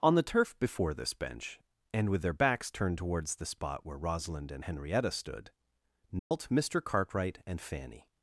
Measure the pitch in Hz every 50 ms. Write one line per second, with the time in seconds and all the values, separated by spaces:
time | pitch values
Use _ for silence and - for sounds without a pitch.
0 | - 160 170 170 165 - - 233 233 - - _ 127 120 - - 92 80 73 -
1 | 62 - - _ 71 64 60 58 - - - - _ _ _ _ _ _ - 110
2 | 107 101 98 92 92 90 80 - 139 135 123 - - - - - 104 92 87 82
3 | 90 87 87 85 78 - - - 78 - - _ 82 71 71 67 - 80 71 69
4 | 80 85 82 82 78 82 80 73 71 69 71 67 67 - 82 71 71 73 90 123
5 | 123 95 - - - - 64 57 - - _ _ _ _ _ _ _ _ _ _
6 | _ _ - 92 _ _ 160 160 - - 123 143 147 - - 175 - - - 101
7 | 95 - - 98 92 92 - - _ - 90 82 - - - 71 67 62 57 -
8 | _ _ _ _